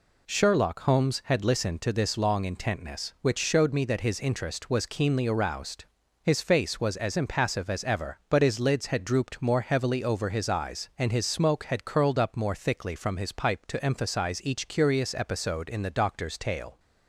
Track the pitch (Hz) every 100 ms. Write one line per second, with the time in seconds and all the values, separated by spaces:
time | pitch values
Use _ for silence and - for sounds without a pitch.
0 | _ _ - - 208 185 92 - - 131
1 | 135 - - 123 101 127 98 82 - 107
2 | 104 - 107 104 95 90 120 90 82 71
3 | - _ 135 - - 160 151 143 131 104
4 | 113 95 135 123 85 - - 120 - -
5 | 143 131 120 110 98 69 67 - - _
6 | _ _ - 151 - 170 90 - 110 90
7 | 110 180 131 - 127 - 90 95 - 113
8 | 73 - _ 143 139 110 127 139 - 123
9 | 92 131 120 - 123 123 - 135 127 127
10 | 120 107 101 110 101 90 69 62 - -
11 | 123 120 - - 160 151 - 123 - 156
12 | 143 127 113 120 107 90 - 123 95 80
13 | - 92 98 - 127 98 - - 139 127
14 | 123 113 90 90 139 131 - - 151 135
15 | 131 - 117 - 98 80 82 110 95 113
16 | 104 - 82 - - 82 60 - _ _